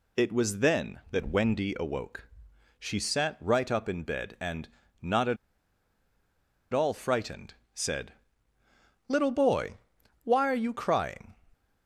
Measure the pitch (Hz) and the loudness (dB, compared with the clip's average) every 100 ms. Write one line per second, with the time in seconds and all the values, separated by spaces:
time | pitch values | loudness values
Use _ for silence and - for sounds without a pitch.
0 | _ - 120 117 110 101 139 143 62 - | _ 0 2 2 0 2 2 2 -2 -10
1 | - 95 76 92 113 101 98 - 80 69 | -4 -2 2 2 4 2 0 -2 -2 -4
2 | 53 - - - - _ _ _ - 104 | -6 -14 -18 -20 -20 _ _ _ -4 -4
3 | - 143 156 - 82 123 127 113 - 90 | -2 0 -2 -2 2 2 2 -2 -2 -6
4 | 82 67 60 - 87 82 78 _ _ _ | -4 -6 -6 -6 -6 -6 -10 _ _ _
5 | 85 107 123 117 _ _ _ _ _ _ | 0 0 2 -2 _ _ _ _ _ _
6 | _ _ _ _ _ _ _ 127 156 - | _ _ _ _ _ _ _ 0 0 -2
7 | - 120 104 - - - _ - - 73 | 0 0 -2 -12 -16 -20 _ -6 -4 -4
8 | 60 - _ _ _ _ _ _ _ _ | -6 -16 _ _ _ _ _ _ _ _
9 | - 277 285 262 269 92 58 - _ _ | -2 0 2 4 4 4 -2 -10 _ _
10 | _ _ 240 254 277 254 233 233 - 143 | _ _ 0 2 2 0 -2 -2 2 2
11 | 73 - - - _ _ _ _ | 0 -8 -18 -20 _ _ _ _